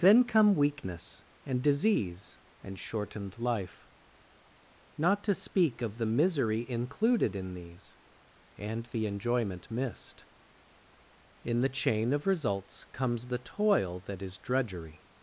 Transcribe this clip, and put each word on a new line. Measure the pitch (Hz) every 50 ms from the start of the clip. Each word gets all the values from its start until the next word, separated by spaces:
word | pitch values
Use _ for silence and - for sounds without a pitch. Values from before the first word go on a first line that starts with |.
Then | 170 190 214 247 247
come | 240 - 220 214 208 196
weakness | 156 143 147 143 - - 92 85 82 - - - - - - - - -
and | 143 131 127
disease | 127 147 143 139 165 226 214 147 101 87 87 92 - - - - - - _ _ -
and | 98 98 95
shortened | - - - 107 104 101 - 104 101 98 -
life, | - 117 123 117 107 95 90 - - - - - - - - - - - - - - _ - - - - - - - - _ -
not | - 151 175 202 202 -
to | 208 190
speak | - - - - 196 175 139 123 - 120
of | 107 104 117
the | 117
misery | 110 110 123 165 190 165 151 123 110 107 113 120
included | - 123 117 123 123 - - 214 240 254 208 143 107 92
in | 98 92 92 90
these | 90 87 85 85 90 - - - - _ - - - - - _ - - - -
and | - 101 107 113 117 117
the | - - 113 110
enjoyment | 104 101 101 101 120 120 123 113 101 92 87 - -
missed. | 110 120 135 123 80 - - - - - - - - - - _ - - - - - - _ _ - - - - - _ - _ - - -
In | 127 117 120
the | 127 135
chain | 127 - - 139 110 107 113 120 139
of | 147 147
results | 196 190 160 143 113 98 98 - - - - -
comes | - - - 131 120 120 117 120
the | 123 123 123
toil | - - - - 208 214 202 131 98 87 90 92 -
that | - 101 92 98
is | 92 87 -
drudgery. | - - 127 131 127 107 95 87 82 80 78 - - - - _